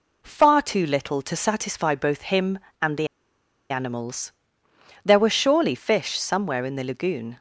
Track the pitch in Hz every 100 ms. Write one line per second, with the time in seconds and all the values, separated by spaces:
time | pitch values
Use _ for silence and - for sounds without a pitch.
0 | _ _ - - 294 294 - 202 160 139
1 | - 139 - 165 - 214 - - 160 143
2 | 147 143 - 190 190 190 _ _ 156 151
3 | 156 _ _ _ _ _ _ 131 127 120
4 | 120 - - _ _ _ _ _ - -
5 | - 202 220 - - 311 254 127 - 208
6 | - - - 185 190 127 127 139 131 127
7 | 180 147 113 120